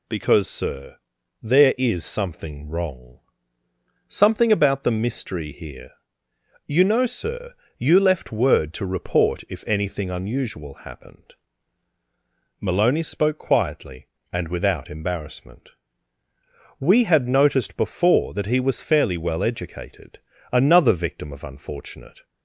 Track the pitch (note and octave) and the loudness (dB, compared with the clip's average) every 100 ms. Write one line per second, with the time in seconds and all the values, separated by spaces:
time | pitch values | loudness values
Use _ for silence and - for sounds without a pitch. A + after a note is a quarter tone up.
0 | _ A2 - A2 F#2+ - F2 C2+ C2+ - | _ -6 2 2 2 -4 -4 -4 -12 -18
1 | _ _ _ _ A2 C3 C#3 A#2+ B2+ F2+ | _ _ _ _ 2 6 6 4 0 0
2 | - - F#2+ - D#2+ C#2+ D2+ E2 E2 B1+ | -4 -4 -4 -6 -10 -8 -6 -4 -4 -6
3 | B1 A#1+ _ _ _ _ _ _ _ _ | -18 -20 _ _ _ _ _ _ _ _
4 | _ - G#3+ A3 A#3 F#3+ D3 C3+ B2+ A2 | _ 2 2 4 2 4 4 2 0 0
5 | A#2 - - F2+ D2+ - D#2 C2 B1+ _ | -2 -4 -6 -6 -6 -8 -10 -10 -14 _
6 | _ _ _ _ _ _ - D3 F#3 A3+ | _ _ _ _ _ _ -4 0 2 2
7 | B3+ - D#2+ C2 C2+ _ _ _ B2+ F3+ | -2 -4 -6 -6 -12 _ _ _ 2 4
8 | F#3+ F3+ - G#2+ C3+ G#2 D#2 - F#2+ F#2 | 4 0 -4 -2 2 2 2 -6 -4 -4
9 | - D#3 F#2+ C2+ - F#2 - G2+ G2 - | 0 2 2 0 -10 -10 -2 -2 -2 -4
10 | F#2 F2+ G2 B2+ B2 - D2 C#2 - B1 | -4 -4 -4 -4 -4 -6 -12 -12 -14 -14
11 | G1+ G1+ _ - _ _ _ _ _ _ | -16 -20 _ -20 _ _ _ _ _ _
12 | _ _ _ _ _ _ G2+ F#2 A2+ D3+ | _ _ _ _ _ _ -2 2 2 0
13 | E3 - D#3 D3+ - B2+ E2 D2 C#2+ B1+ | -4 0 0 0 2 2 2 -6 -14 -14
14 | _ _ _ F2+ D#2+ F2 G2 E2 - D#2 | _ _ _ -4 -2 0 0 -2 -6 -6
15 | E2+ F2 D2 - A#1+ A#1+ - _ _ _ | -4 -4 -8 -14 -16 -20 -20 _ _ _
16 | _ _ _ _ _ _ _ _ C3+ A#3 | _ _ _ _ _ _ _ _ 2 4
17 | G3+ D#3+ B2 C3+ C#3+ C#3 - - A2 - | 4 2 4 4 4 2 -2 -4 -4 0
18 | F3 C#3 C2 E2+ G2 B2+ B2+ C3 - D3+ | 4 4 2 -6 -2 0 0 -4 0 0
19 | A#2+ F2 E2 E2 G#2+ A#2 F2 - B1 - | 2 0 -2 0 -2 -4 -10 -10 -14 -16
20 | - - _ _ _ B2 C#3 F3 C3 F2 | -20 -20 _ _ _ 2 6 6 6 2
21 | E2 - D2+ C#2 C#2+ C#2 - C#2+ - - | -2 -6 -10 -10 -12 -12 -10 -10 -10 -16
22 | A1+ - _ _ | -16 -20 _ _